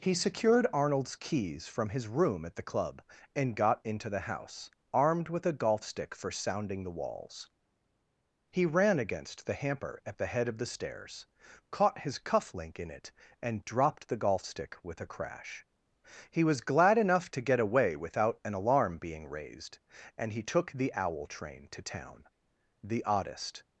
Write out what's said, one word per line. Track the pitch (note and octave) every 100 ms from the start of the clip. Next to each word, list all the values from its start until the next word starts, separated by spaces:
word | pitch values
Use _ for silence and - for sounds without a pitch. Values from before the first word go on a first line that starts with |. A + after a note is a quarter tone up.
He | F#3+
secured | F3 G3+ - A3 A#3+ A#3
Arnold's | D3 D3 C#3 B2+
keys | - - D3+ F2+ D2 -
from | - G#2+
his | B2+ A2
room | B2 F3 F2+
at | E2
the | -
club | - A2+ E2 C2+ _ - -
and | C#3+ C3
got | G#2+ G#2+ A#2
into | A2+ G#2+ A2
the | G2
house, | F#2 G2 A2 - - _ _
armed | A#2+ D3+ E3+ E3
with | E3
a | F3+
golf | C#3+ A2+ G#2+
stick | - - F2+
for | - F#2+
sounding | - - G2 G2+ G2
the | F#2 E2
walls. | C2 G1+ G1+ - - _ _ _ _ _ _ _ _ _ _
He | F3+
ran | F3 D#3+ G#3 E3+
against | G2+ E2 C#2+ -
the | -
hamper | G2+ C#3 C#3 - -
at | - -
the |
head | F#2+ A#2+ A#2+
of | A2+
the |
stairs, | A#2+ - D2+ G2 G2 - - _ - - _
caught | - G3+ -
his | D3+ -
cuff | - A3 -
link | F#2 D#2+ -
in | E2+
it, | - - _ - _
and | B2 G#2+
dropped | - A#2 D3 - -
the | A#2
golf | G#2 F#2+
stick | - - D2 -
with | F2 -
a | -
crash. | - - - - - _ _ _ _ - - -
He | E3
was | D#3+ C#3+
glad | - C#3 F#3 A3
enough | G3+ F3+ F3
to | -
get | A#2+ B2
away | G#2 B2+ G#2
without | D2+ E2 A#2+ A2 -
an | G#2+
alarm | G2 G#2 C3+ G#2 E2+
being | F2 D#2 D2+
raised, | D2+ C2 A#1+ - - _ - - -
and | A2+
he | A2+
took | A2 E3+ F3+
the | C3 C3+
"owl" | G2 F2+ D#2 D2
train | - D#2 C2+ C#2+
to | -
town. | - F2+ C2 - - _ _ _ _ _
The | G2+ A2+
oddest | - G#2 E2 - - - _ _